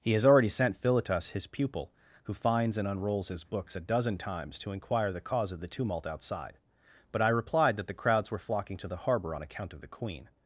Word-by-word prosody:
He 115 - +2
has 110 +4 +3
already 135 -5 +10
sent 100 -2 +4
Philotas 125 0 +2
his - - -5
pupil, 140 -2 -4 0.3
who 105 - -6
finds 115 +1 +1
and 105 -2 -1
unrolls 100 0 -2
his 90 -3 -6
books 95 +1 -5
a 90 - -6
dozen 115 +1 0
times 85 -4 -7
to 100 - -6
inquire 100 +1 -1
the 90 0 -8
cause 110 -6 -1
of 90 - -9
the 90 - -9
tumult - - -4
outside; - - -5 0.5
but 110 - 0
I 110 - +6
replied 115 +3 +4
that 100 -3 -6
the 100 - -9
crowds 110 -3 +3
were - - -4
flocking - - -4
to - - -9
the - - -9
harbour 80 0 0
on 75 - -7
account 75 - -10
of - - -16
the - - -15
Queen. - - -9
105 Hz, 230 wpm, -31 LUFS, 95-115 Hz, 0.5 s, already